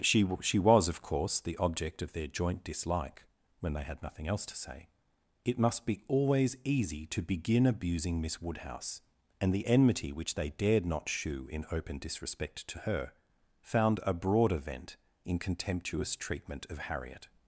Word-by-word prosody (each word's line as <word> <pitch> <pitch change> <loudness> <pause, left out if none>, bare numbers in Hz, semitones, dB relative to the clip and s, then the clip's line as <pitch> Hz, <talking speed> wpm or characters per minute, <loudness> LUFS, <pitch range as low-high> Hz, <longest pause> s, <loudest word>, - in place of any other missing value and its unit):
She 105 -4 +7
she 105 - +3
was, 110 -3 +8
of 85 - -5
course, - - 0
the 85 - -6
object 85 -3 -1
of - - -6
their 80 -2 -4
joint 90 +6 -2
dislike., 85 -5 -4 0.3
When 75 - -3
they 75 -1 -5
had - - -10
nothing 75 - -9
else 105 0 -1
to - - -9
say, - - -9 0.6
it 120 +1 0
must 115 0 +3
be 110 -4 -2
always 135 -1 +4
easy 110 - 0
to - - -2
begin 95 +8 +3
abusing 85 - 0
Miss 80 0 -4
Woodhouse; 85 -2 -7 0.4
and 95 -1 +3
the 100 +4 -2
enmity 120 - +6
which 80 +3 -4
they 75 - -2
dared 105 +5 +3
not 75 -3 -3
shew 65 -4 -3
in 75 0 -6
open 80 -3 -4
disrespect - - -6
to - - -7
her, - - -2 0.5
found 110 -2 +3
a 95 - +1
broader 95 +2 +4
vent 65 -3 -10 0.3
in 90 -1 -2
contemptuous 90 -1 -2
treatment - - -7
of - - -8
Harriet. 65 +1 -7
90 Hz, 170 wpm, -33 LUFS, 80-110 Hz, 0.6 s, was